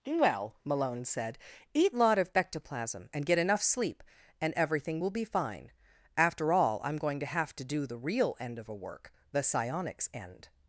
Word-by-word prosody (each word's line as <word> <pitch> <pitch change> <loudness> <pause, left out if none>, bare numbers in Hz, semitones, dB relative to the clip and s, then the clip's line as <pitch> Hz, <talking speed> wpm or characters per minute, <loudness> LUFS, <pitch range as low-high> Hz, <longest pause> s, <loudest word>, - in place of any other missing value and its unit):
"Well," 265 - +2
Malone 135 -4 -1
said, 115 -3 -4 0.4
"eat 345 +7 +5
lot 225 -4 +6
of 185 -1 +1
ectoplasm 120 - -2
and 145 -1 -3
get 175 +1 +5
enough 200 +5 +3
sleep, 240 +3 +2 0.4
and 160 0 0
everything 160 0 0
will 190 +2 0
be 230 +2 -3
fine. 220 - -4 0.4
After 165 -1 +4
all, 165 - +4
I'm 150 +1 -2
going 145 -2 -2
to 145 - -3
have 160 0 -2
to 135 - -8
do 145 +2 -2
the 120 -2 -9
real 165 - 0
end 120 -1 -7
of 110 - -12
a 110 - -8
work, 95 -3 -13 0.2
the - - +1
psionics - - -1
end. 90 -1 -13
155 Hz, 185 wpm, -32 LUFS, 120-185 Hz, 0.4 s, lot